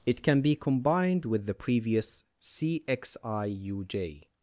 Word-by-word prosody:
It 125 0 0
can 145 -3 +5
be 150 +2 +4
combined 155 +7 +2
with 110 -2 -1
the 100 - -2
previous 110 +1 +1 0.2
cxiuj. 100 - -3
115 Hz, 110 wpm, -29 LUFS, 100-145 Hz, 0.2 s, can